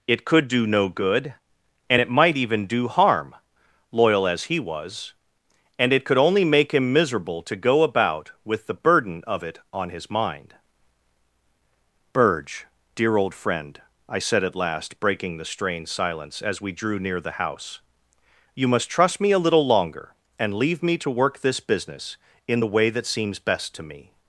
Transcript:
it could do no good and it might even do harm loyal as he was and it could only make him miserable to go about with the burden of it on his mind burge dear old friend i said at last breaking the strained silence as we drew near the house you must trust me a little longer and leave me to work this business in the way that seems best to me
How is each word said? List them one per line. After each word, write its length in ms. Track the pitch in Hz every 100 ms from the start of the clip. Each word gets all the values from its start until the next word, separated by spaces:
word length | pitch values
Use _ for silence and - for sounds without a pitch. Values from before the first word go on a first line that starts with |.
| -
it 180 | 117
could 220 | - 160 135
do 180 | 123
no 240 | 110 107 98
good 460 | 87 95 113 139 - _ _ _ _ _
and 120 | 123
it 100 | 120
might 280 | 123 170 143
even 300 | 117 110 95
do 200 | 120 120
harm 480 | 180 196 95 69 - _ _ _ _ _
loyal 360 | 117 113 101 95
as 180 | 87
he 140 | - 165
was 540 | 98 78 85 107 - _ _ _ _ _ _ -
and 140 | 123
it 140 | 135
could 120 | - 131
only 280 | 156 202
make 280 | 170 147 147
him 200 | 143 127
miserable 500 | 143 160 113 87 85
to 120 | - 101
go 260 | 120 147
about 480 | 156 117 98 78 - -
with 220 | 107 110 -
the 60 |
burden 500 | 92 156 170 107 85 113
of 160 | 95
it 160 | 82 - _
on 160 | 95 90
his 200 | 87 -
mind 460 | 110 104 71 - - _ _ _ _ _ _ _ _ _ _ _ _ _ _ _
burge 520 | 131 113 80 71 - - _ _
dear 220 | - 113 107
old 180 | 95
friend 480 | - 104 82 73 71 _ _ -
i 120 | 98
said 240 | - 110
at 120 | 92 92
last 440 | 87 80 - -
breaking 380 | 104 98 92 82
the 80 | 80
strained 420 | - 95 85 78
silence 540 | - 90 80 76 -
as 200 | 104 95
we 100 | 101
drew 280 | 87 110 101
near 200 | 95 90
the 220 | 82 -
house 380 | 82 71 - - _ _ _ _ _ _ _
you 140 | - 127
must 220 | 120 -
trust 300 | - 180 -
me 120 | 202
a 100 | 190
little 240 | 165 160 135
longer 480 | 107 85 71 - _ _ -
and 160 | 110
leave 300 | 101 143 170
me 120 | 170 170
to 120 | 151
work 300 | 120 135 -
this 200 | 131 127
business 580 | - 98 - 71 - - _ _ -
in 160 | 120
the 80 | 113
way 220 | 107 110
that 180 | 113 113
seems 320 | - 104 92
best 340 | - 92 -
to 80 | -
me 280 | 80 73 - _